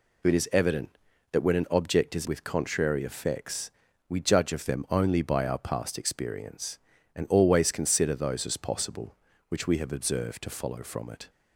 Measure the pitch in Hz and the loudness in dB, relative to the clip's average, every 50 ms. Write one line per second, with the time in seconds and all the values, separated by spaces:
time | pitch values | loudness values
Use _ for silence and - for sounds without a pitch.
0 | _ _ _ _ - 90 85 85 - - - 95 90 87 80 73 58 - _ _ | _ _ _ _ 2 4 4 4 2 2 2 2 2 2 0 -2 -6 -8 _ _
1 | _ _ _ _ _ _ - 76 67 90 87 87 85 - 85 90 82 - - 85 | _ _ _ _ _ _ -2 2 2 4 2 2 2 2 2 0 2 4 2 2
2 | - - - 85 78 80 76 - _ - - 85 71 - - - 80 76 76 69 | 2 2 -4 -6 -4 -4 -6 -6 _ -4 -2 -2 -2 -2 -2 0 0 0 0 -2
3 | 67 64 - - - 85 67 - - - - - - - _ _ _ _ _ _ | -4 -6 -10 -4 -4 -4 -4 -4 -6 -8 -8 -8 -8 -10 _ _ _ _ _ _
4 | _ _ 90 92 87 - 101 92 82 - 80 73 - - 67 65 - _ 87 95 | _ _ -6 -2 2 4 4 4 4 2 -6 -4 -4 -4 -4 -4 -2 _ 0 2
5 | 95 95 90 87 78 - 71 67 67 65 64 65 - - 71 60 58 - - - | 2 4 2 2 2 2 0 0 0 -2 -4 -6 -4 -4 -4 -4 -4 -8 -10 -6
6 | - - - - 64 60 52 50 52 50 - - - - - _ _ _ _ _ | -6 -6 -6 -4 -6 -6 -6 -8 -10 -14 -12 -12 -12 -12 -12 _ _ _ _ _
7 | _ _ _ 82 80 - 98 101 95 90 87 85 80 - - - 78 - - - | _ _ _ -10 -2 4 6 6 8 8 8 6 6 4 0 -2 0 0 2 2
8 | 85 73 73 65 73 69 64 64 - - - - - - 60 - - - - - | 2 0 0 -2 -2 -2 -2 -4 -4 -6 -6 -6 -4 -6 -4 -4 -4 -8 -8 -10
9 | 58 - _ _ _ _ _ _ _ _ 82 80 - - 85 78 78 65 71 65 | -12 -12 _ _ _ _ _ _ _ _ -6 -4 2 0 2 2 0 -4 -6 -4
10 | - - 69 62 60 57 57 - - - - - - 64 60 60 60 - - 55 | -2 -2 -2 -2 -4 -6 -8 -10 -12 -12 -8 -6 -6 -6 -6 -8 -12 -10 -10 -10
11 | 57 58 57 - - - _ _ _ _ _ | -8 -10 -14 -16 -18 -20 _ _ _ _ _